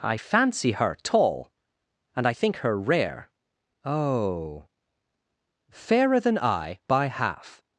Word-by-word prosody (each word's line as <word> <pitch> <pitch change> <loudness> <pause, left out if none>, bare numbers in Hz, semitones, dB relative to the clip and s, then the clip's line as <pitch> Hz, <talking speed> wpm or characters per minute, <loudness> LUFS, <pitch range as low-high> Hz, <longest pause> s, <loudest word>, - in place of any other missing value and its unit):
I 110 +1 -1
fancy 215 - +2
her 100 - -1
tall, - - +1 0.6
and 125 -1 0
I 120 - +3
think 205 - -1
her 110 -5 -1
rare, 95 - -1 0.6
Oh! 100 - -3 1.0
fairer 255 +2 +3
than 235 -2 +1
I 90 - -2
by 135 +2 +3
half. 130 - -5
130 Hz, 115 wpm, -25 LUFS, -, 1.0 s, I